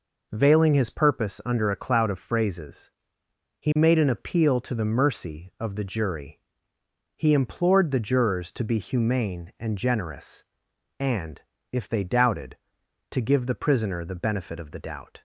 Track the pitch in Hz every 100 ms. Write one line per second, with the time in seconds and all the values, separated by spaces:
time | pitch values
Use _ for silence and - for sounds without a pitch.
0 | _ _ _ 107 143 156 160 143 - -
1 | 147 - 104 - 120 117 107 98 - 120
2 | 110 95 - 113 107 87 73 - - _
3 | _ _ _ _ _ _ 151 151 160 160
4 | 143 117 - 175 151 127 - 117 107 113
5 | 143 - 87 78 87 _ 113 101 98 110
6 | 104 80 71 - _ _ _ _ _ _
7 | _ _ 156 143 127 - 175 190 165 131
8 | 104 127 117 90 87 - 110 113 - 123
9 | 113 127 107 87 85 _ 113 101 123 117
10 | 85 73 - - _ _ _ _ _ _
11 | 139 113 80 78 _ _ _ 127 - 110
12 | 92 123 123 85 65 - _ _ _ _
13 | _ 131 113 139 123 123 - 131 107 87
14 | 85 92 113 101 - 85 76 82 80 73
15 | 57 -